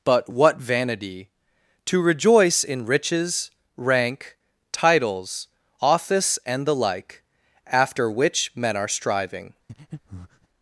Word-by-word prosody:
But 125 -2 +2
what 155 +4 +4
vanity 115 -7 -4 0.6
to 185 0 +1
rejoice 175 +3 +5
in 130 -4 -7
riches, 165 +7 -1 0.3
rank, 125 0 -1 0.3
titles, 100 - +1 0.3
office, 185 +3 +2
and 130 +3 -5
the 150 -1 +1
like, 125 - -5 0.4
after 130 -3 0
which 160 +10 0
men 120 -3 -3
are 100 +1 -4
striving! 100 -2 -5
130 Hz, 100 wpm, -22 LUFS, 115-165 Hz, 0.6 s, rejoice